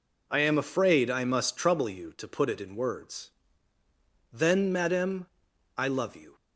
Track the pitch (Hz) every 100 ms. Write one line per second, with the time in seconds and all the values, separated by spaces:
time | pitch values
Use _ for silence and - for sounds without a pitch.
0 | _ _ _ 143 151 151 - - 190 156
1 | 123 127 127 127 - - 170 170 117 95
2 | 82 - - - 135 98 95 101 127 113
3 | - - - _ _ _ _ _ _ _
4 | _ _ _ 117 160 190 196 180 170 180
5 | 190 190 180 _ _ _ _ - 135 131
6 | 110 107 101 _ _